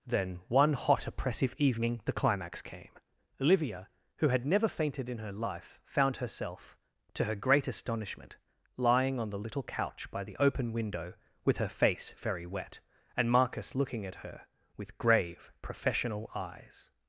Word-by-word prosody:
Then 95 -7 -1
one 140 +5 +6
hot 135 - +2
oppressive 130 - -1
evening 120 -4 +2
the - - 0
climax - - 0
came. - - -13 0.5
Olivia, 135 - +3 0.3
who 150 - +4
had 130 0 +1
never 205 +8 +4
fainted 140 -8 -3
in 120 - -4
her 110 -2 -7
life, 100 -4 -6
found 135 -1 +2
herself 125 -2 -5 0.4
to - - +1
her 110 0 -1
great 135 +7 +4
astonishment 110 -4 -4 0.4
lying 125 +1 +3
on 110 - -2
the 100 -1 -5
little 115 +6 -5
couch - - -5
by 100 - -4
the 100 - -12
open 135 -4 +3
window 105 -7 -4 0.3
with - - +3
her - - 0
face - - +2
very 85 0 -4
wet, 95 +1 -7 0.3
and 120 -1 +2
Marcus 125 +1 +3
looking 130 -6 -1
at 95 -1 -8
her - - -12 0.3
with - - -10
grave 110 -7 +3
professional 110 -2 -2
eyes. - - -9
120 Hz, 160 wpm, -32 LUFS, 105-135 Hz, 0.5 s, one